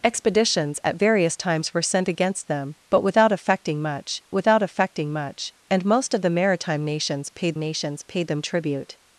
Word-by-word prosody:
Expeditions 220 -9 +2
at - - 0
various 200 -5 +3
times 165 -3 -1
were 170 - 0
sent 185 +3 +1
against 185 +1 -1
them, 145 -1 -5
but 190 - +4
without 220 +2 +5
effecting 185 -5 -1
much 150 -2 -5
without 220 +2 +4
effecting 175 -4 -2
much; 150 -2 -6 0.2
and 190 -1 +1
most 240 +5 +2
of 215 - -2
the 180 - +3
maritime 175 -3 +1
nations 150 -1 -3
paid 170 -4 -3
nations 155 -1 -4
paid 175 -3 -4
them 155 -2 -3
tribute. 150 -3 -4
175 Hz, 170 wpm, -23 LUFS, 150-195 Hz, 0.2 s, without